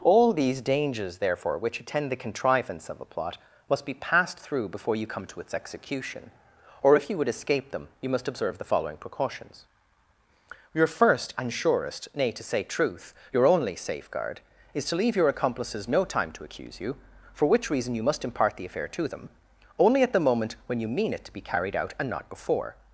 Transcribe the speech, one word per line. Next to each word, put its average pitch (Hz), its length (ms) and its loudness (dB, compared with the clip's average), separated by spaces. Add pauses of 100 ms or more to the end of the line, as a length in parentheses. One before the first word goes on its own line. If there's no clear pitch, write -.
All 226 300 6
these 135 280 0
dangers, 120 560 -2
therefore, 87 420 0
which 113 200 -4
attend 147 320 -4
the 127 40 -2
contrivance 120 760 -2
of 78 120 -10
a - 40 -12
plot, 80 320 -8 (320)
must - 160 0
be 139 80 -6
passed 175 460 0
through 117 300 -4
before 104 260 -2
you 110 100 -4
come 98 200 -8
to - 140 -14
its - 140 -10
execution; - 760 -10 (500)
or 143 140 10
if 196 120 2
you 196 120 -4
would 131 100 0
escape 139 400 -2
them, 76 180 -8 (140)
you 131 80 -4
must 127 180 -2
observe 110 300 -4
the - 80 -10
following 80 320 0
precautions: - 680 -8 (1040)
Your 160 140 6
first 160 500 4
and 123 160 -4
surest, 98 640 0
nay, 131 160 0
to - 100 -12
say 107 220 -2
truth, 101 500 -4 (200)
your 127 120 4
only 139 300 4
safeguard, - 640 -8 (340)
is 147 120 -4
to 170 100 -2
leave 220 220 0
your 165 100 6
accomplices 120 580 -2
no 160 200 2
time 85 260 -2
to 76 140 -12
accuse - 340 -16
you; 127 160 -4 (380)
for 147 140 2
which 226 220 2
reason 123 240 -2
you 113 80 -2
must 139 220 0
impart 117 320 0
the 95 80 -10
affair 85 240 -6
to - 180 -4
them, - 220 -10 (500)
only 247 240 6
at 247 120 2
the 170 140 4
moment 117 280 2 (100)
when 123 140 -4
you 110 80 -2
mean 160 240 -2
it - 140 -8
to - 80 -18
be 98 80 -10
carried 92 340 -2
out, 80 240 -4
and 139 80 -4
not 92 220 -8
before. - 480 -4 (160)